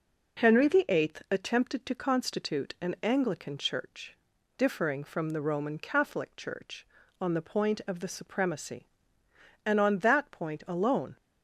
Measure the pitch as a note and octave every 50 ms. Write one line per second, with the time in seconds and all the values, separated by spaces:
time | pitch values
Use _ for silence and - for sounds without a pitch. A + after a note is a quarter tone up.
0 | _ _ _ _ _ _ _ - A#3+ A3+ A3+ A#3+ C#4+ D4 - F#4+ - - F#3+ D#3+
1 | D#3 D#3 _ - - _ G3 F#3 - - A#3 A#3+ B3 - - B3+ _ - B3+ -
2 | - C#4 B3+ B3+ - - - F3+ - - E3 C#3 C3 - - _ F3 F3 - _
3 | - G#3 B3+ C#4 C4 A#3+ E3+ - - C#3+ C#3+ C3+ - - - B2+ - _ _ -
4 | - - - _ _ _ _ _ _ _ _ - B3+ C4+ - - F#3 D#3 C#3 C#3
5 | D3 - - E3+ D#3+ D#3 D#3 D#3 C#3+ D#3 D3+ D3 D3 D3 D3+ D#3 - - - C#4+
6 | D4 - - D#3+ C3 _ _ - - D#3 - - - - - - - _ _ -
7 | - _ _ _ F#3+ F3 E3+ D#3+ D#3+ - - G#3+ G#3 G#3+ G#3+ - - - F#3 F3
8 | G3 F3+ - - - - - - F#3+ F#3 D#3+ C#3+ - - A#2+ A2 - _ _ _
9 | _ _ _ _ _ _ _ _ - - _ _ _ G#3+ G#3 G#3 G#3 G#3 G#3 F#3
10 | E3+ A3+ C4 D4 C#4 _ - - F3 D#3 D#3 D3 - - F3 F3 F#3+ A#3+ C#4 F#3
11 | C3+ - - _ _ _ _ _